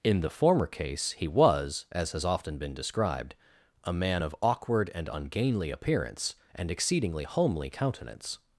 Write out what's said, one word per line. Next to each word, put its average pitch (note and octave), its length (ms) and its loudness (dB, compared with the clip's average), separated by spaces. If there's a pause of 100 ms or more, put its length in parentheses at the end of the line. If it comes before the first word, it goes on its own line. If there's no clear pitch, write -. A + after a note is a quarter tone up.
In G#2 160 4
the D#2 100 0
former D3+ 380 4
case - 440 -4
he - 160 -4
was, D2+ 640 4
as E2+ 200 0
has - 140 -4
often D#2+ 320 0
been C#2+ 160 -6
described, C2+ 640 -2 (480)
a F2+ 100 -2
man F2+ 300 2
of D2+ 200 -2
awkward A2+ 520 2
and E2+ 180 -6
ungainly F2+ 580 0
appearance D#2 680 -2 (200)
and E2+ 160 -4
exceedingly F2+ 520 0
homely E2 460 0
countenance. - 680 -4 (200)